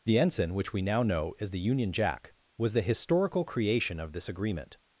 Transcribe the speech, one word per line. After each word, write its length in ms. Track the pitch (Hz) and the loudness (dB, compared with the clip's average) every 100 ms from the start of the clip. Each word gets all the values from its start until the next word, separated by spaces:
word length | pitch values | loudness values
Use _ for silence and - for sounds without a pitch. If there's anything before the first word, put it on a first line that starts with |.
The 120 | - 110 | 4 4
ensign 380 | 170 - 85 | 4 2 0
which 180 | 95 - | 0 -2
we 80 | 101 | -2
now 220 | 95 110 | 0 0
know 300 | 117 82 80 - | 2 0 -2 -6
as 120 | 104 | -6
the 80 | 92 | -2
Union 320 | 101 135 107 | 0 0 0
Jack 420 | 85 101 62 - - _ - | 0 -2 -2 -12 -20 _ -4
was 160 | 113 | 0
the 80 | 113 | 2
historical 640 | 87 113 - 170 196 185 | 2 -2 2 2 2 -2
creation 560 | 165 123 104 117 - 82 | -2 0 2 2 0 -4
of 140 | 80 | -6
this 140 | 85 - | -6 -6
agreement. 500 | 87 107 87 67 - _ _ | -2 -2 -2 -6 -18 _ _